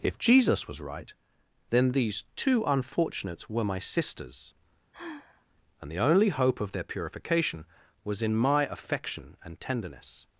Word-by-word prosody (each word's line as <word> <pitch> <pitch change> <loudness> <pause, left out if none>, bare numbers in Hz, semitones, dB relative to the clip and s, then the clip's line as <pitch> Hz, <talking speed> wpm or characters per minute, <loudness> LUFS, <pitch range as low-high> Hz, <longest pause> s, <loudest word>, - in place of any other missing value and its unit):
If - - -2
Jesus 255 +2 +5
was - - -10
right, - - -10 0.6
then 125 +2 +4
these 115 -6 0
two 255 -5 +2
unfortunates 135 - -2
were 115 0 -1
my 95 -2 -2
sisters, 65 -8 -2 1.3
and 70 - -12
the 85 - -5
only 190 - +5
hope 130 -6 +1
of 105 -2 -4
their - - -4
purification 165 - -2 0.4
was 105 +2 -4
in 110 0 +1
my 140 +5 +3
affection - - -6
and 85 -1 -14
tenderness. 120 -9 -7
125 Hz, 140 wpm, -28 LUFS, 100-145 Hz, 1.3 s, Jesus